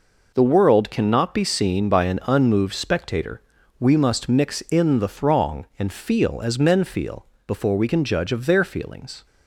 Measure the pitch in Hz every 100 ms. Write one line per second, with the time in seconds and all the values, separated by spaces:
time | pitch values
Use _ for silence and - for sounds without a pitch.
0 | _ _ _ - 127 170 185 107 107 -
1 | 104 117 175 214 190 - 101 92 101 95
2 | 90 92 - 139 127 104 98 - - 175
3 | - 85 - 117 _ _ _ _ 123 156
4 | 135 113 - 127 143 - - 160 165 131
5 | 101 - 139 151 76 73 - - 101 -
6 | - 226 135 67 117 120 151 190 180 -
7 | 62 - _ _ - 101 107 98 117 165
8 | 139 90 90 120 127 185 180 - - 53
9 | - - _ _